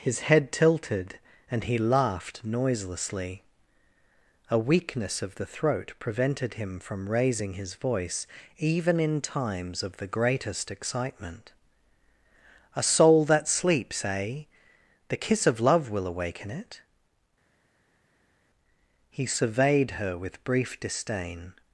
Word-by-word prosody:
His 130 Hz, -4 st, -1 dB
head 155 Hz, -4 st, +5 dB
tilted 145 Hz, -, +2 dB, 0.3 s
and 115 Hz, -4 st, -2 dB
he 120 Hz, +1 st, 0 dB
laughed 115 Hz, -, +1 dB
noiselessly. 100 Hz, -5 st, -3 dB, 1.1 s
A 115 Hz, -, +3 dB
weakness 125 Hz, -, 0 dB
of 95 Hz, -1 st, -8 dB
the -, -, -6 dB
throat -, -, -2 dB
prevented 130 Hz, -2 st, -2 dB
him 95 Hz, -5 st, -8 dB
from 95 Hz, 0 st, -9 dB
raising 115 Hz, -3 st, 0 dB
his 95 Hz, -1 st, -9 dB
voice 95 Hz, -9 st, -3 dB, 0.3 s
even 170 Hz, +2 st, +1 dB
in 155 Hz, -2 st, +1 dB
times 95 Hz, -12 st, -4 dB
of 100 Hz, -2 st, -8 dB
the 100 Hz, -, -8 dB
greatest 115 Hz, -1 st, -1 dB
excitement. 100 Hz, -4 st, -7 dB, 1.2 s
"A -, -, -2 dB
soul 160 Hz, -1 st, +8 dB
that 155 Hz, 0 st, +4 dB
sleeps, 170 Hz, -, +2 dB
eh? 100 Hz, +10 st, -4 dB, 0.6 s
The -, -, -2 dB
kiss 220 Hz, -1 st, +1 dB
of 140 Hz, -8 st, +4 dB
love 135 Hz, +1 st, +4 dB
will 100 Hz, -3 st, -3 dB
awaken 85 Hz, -1 st, -6 dB
it?" -, -, -11 dB, 2.3 s
He 135 Hz, -, -5 dB
surveyed 130 Hz, +1 st, +3 dB
her 90 Hz, -3 st, -3 dB
with 90 Hz, +1 st, -11 dB
brief 125 Hz, -1 st, -1 dB
disdain. 90 Hz, -4 st, -6 dB
115 Hz, 120 wpm, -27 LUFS, 95-140 Hz, 2.3 s, soul